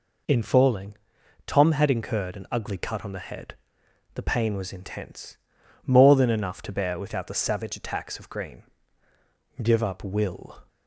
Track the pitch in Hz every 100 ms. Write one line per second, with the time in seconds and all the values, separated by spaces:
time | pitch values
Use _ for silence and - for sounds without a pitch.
0 | _ _ - 127 107 131 131 101 98 -
1 | _ _ _ _ - 139 156 143 147 117
2 | 107 110 92 92 - 123 107 98 - 107
3 | 104 95 - - - - _ _ _ _
4 | _ - - 127 113 101 92 92 92 -
5 | - - - - _ _ _ _ - 127
6 | 139 139 123 110 98 - - 98 92 90
7 | 95 101 87 104 - 104 110 - - 90
8 | - - 98 107 85 67 _ _ _ _
9 | _ _ _ _ _ - 113 113 104 92
10 | 101 104 101 - - - - _